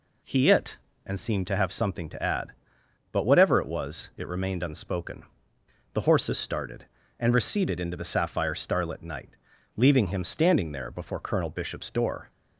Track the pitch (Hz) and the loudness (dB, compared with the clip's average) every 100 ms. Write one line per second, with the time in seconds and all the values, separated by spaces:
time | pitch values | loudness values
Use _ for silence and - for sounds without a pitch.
0 | _ _ - 135 143 196 - - _ _ | _ _ -2 2 6 4 2 -14 _ _
1 | - 98 - 101 92 98 95 - 104 95 | -6 -4 0 0 0 0 0 0 -2 -2
2 | 82 - 90 73 - - _ _ _ _ | -8 -4 -2 -2 -6 -14 _ _ _ _
3 | _ 101 90 147 190 113 71 82 71 76 | _ -2 4 6 6 4 2 -4 -4 -6
4 | - - 78 90 95 92 85 76 - 90 | -8 -10 -6 -4 -2 -2 -4 -6 -4 -6
5 | - - - _ _ _ _ _ _ 110 | -6 -12 -16 _ _ _ _ _ _ -2
6 | 123 156 - 107 - 78 64 57 - _ | 2 2 2 -4 -2 -4 -6 -12 -16 _
7 | _ _ 120 120 - 208 180 85 87 85 | _ _ 2 4 2 2 0 0 -4 -4
8 | 85 98 85 - 80 76 - 90 82 - | -2 0 0 -2 -2 -4 -2 -2 -2 -6
9 | 82 76 - _ _ _ _ - 131 135 | -8 -10 -12 _ _ _ _ 2 4 6
10 | 92 95 - - 165 156 82 71 60 - | 2 0 -2 2 2 2 0 -6 -8 -8
11 | - 87 - 101 85 87 85 80 - 117 | -6 -6 -2 -2 -2 -4 -6 -8 -4 -2
12 | 110 - - _ _ | -2 -2 -12 _ _